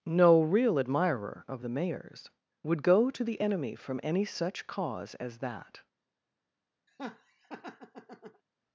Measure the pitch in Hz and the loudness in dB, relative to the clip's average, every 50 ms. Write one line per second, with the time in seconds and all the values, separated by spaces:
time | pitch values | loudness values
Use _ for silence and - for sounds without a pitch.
0 | _ 165 160 175 175 170 170 165 160 156 180 226 254 240 175 139 127 120 135 147 | _ 0 4 6 8 10 10 8 6 4 2 2 2 4 2 2 0 2 0 2
1 | 180 180 135 110 104 107 - - - - 127 117 120 117 120 135 175 185 143 - | 2 0 0 -2 -4 -8 -10 -12 -10 -10 -10 -8 -6 -6 -4 -4 -4 -4 -4 -8
2 | - - - - - - _ _ _ _ _ _ - 151 170 156 135 180 180 208 | -10 -14 -20 -20 -20 -20 _ _ _ _ _ _ -4 -2 -2 0 4 4 6 6
3 | 240 262 - - 240 233 220 - 208 208 208 175 143 113 - - - - 131 127 | 4 2 -2 -4 -4 -4 -2 -2 -2 -2 0 -2 -4 -6 -6 -10 -8 -6 -6 -4
4 | - 151 165 190 208 202 - - 170 185 - - - - - - 180 135 113 92 | -2 -2 0 0 -2 -2 -4 -6 -6 -6 -6 -8 -14 -10 -8 -6 -4 -4 -4 -6
5 | 92 107 - - - 123 113 117 135 127 113 98 - - - - _ _ _ _ | -8 -10 -10 -10 -10 -10 -10 -8 -8 -8 -8 -10 -14 -16 -20 -20 _ _ _ _
6 | _ _ _ _ _ _ _ _ _ _ _ _ _ _ _ _ _ _ _ - | _ _ _ _ _ _ _ _ _ _ _ _ _ _ _ _ _ _ _ -12
7 | 285 226 233 _ _ _ _ _ _ _ 320 - - 320 - _ 262 _ _ - | -12 -12 -12 _ _ _ _ _ _ _ -18 -16 -16 -18 -18 _ -20 _ _ -20
8 | - - 427 _ - 427 _ _ _ _ _ _ _ _ | -20 -20 -20 _ -20 -20 _ _ _ _ _ _ _ _